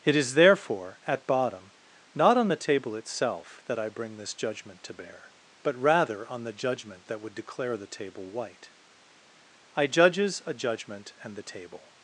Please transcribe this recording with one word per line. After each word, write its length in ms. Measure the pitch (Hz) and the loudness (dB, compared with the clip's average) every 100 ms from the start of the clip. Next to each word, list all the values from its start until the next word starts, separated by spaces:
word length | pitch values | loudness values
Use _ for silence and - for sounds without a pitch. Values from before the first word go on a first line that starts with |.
It 120 | - | 4
is 180 | 147 123 | 2 2
therefore, 640 | 135 180 196 - 101 92 - | 8 8 8 2 -6 -6 -10
at 220 | - 139 - | -4 -4 0
bottom, 460 | 131 123 92 95 _ - - - | 2 2 -2 -18 _ -20 -20 -14
not 220 | 143 175 247 | 4 4 6
on 120 | 214 | 2
the 80 | 156 | 0
table 400 | - 139 127 110 | 2 0 0 -8
itself 640 | - - 127 87 - - - | -10 -2 -2 -2 -10 -18 -6
that 120 | 113 | -4
I 100 | 110 | -4
bring 280 | 107 113 107 | -6 -10 -10
this 180 | 104 | -12
judgment 480 | - 117 104 104 90 | -6 -6 -6 -14 -18
to 100 | - | -16
bear, 380 | 98 87 - - - _ - | -14 -16 -18 -20 -20 _ -6
but 140 | 151 127 | -6 2
rather 500 | 139 165 156 101 113 | 4 4 2 -2 -8
on 160 | 123 | -8
the 80 | 117 | -8
judgment 540 | 107 131 120 110 92 - | -4 -4 -4 -8 -18 -12
that 140 | 107 | -10
would 140 | 110 | -10
declare 420 | 104 - - 123 113 | -12 -12 -6 -4 -6
the 100 | 98 | -8
table 440 | - 98 98 92 | -12 -12 -12 -10
white. 380 | 113 107 87 - - - _ _ - _ _ - _ - - | -10 -10 -14 -20 -20 -20 _ _ -20 _ _ -20 _ -8 -2
I 100 | 143 | 0
judges 560 | 127 180 175 202 170 - | 6 6 6 -2 -4 -8
a 80 | |
judgment 600 | 123 127 113 - 101 101 - | -4 -4 -4 -8 -14 -14 -16
and 140 | 117 104 | -14 -12
the 60 | |
table. 500 | - 101 87 78 - - | -14 -14 -16 -18 -20 -20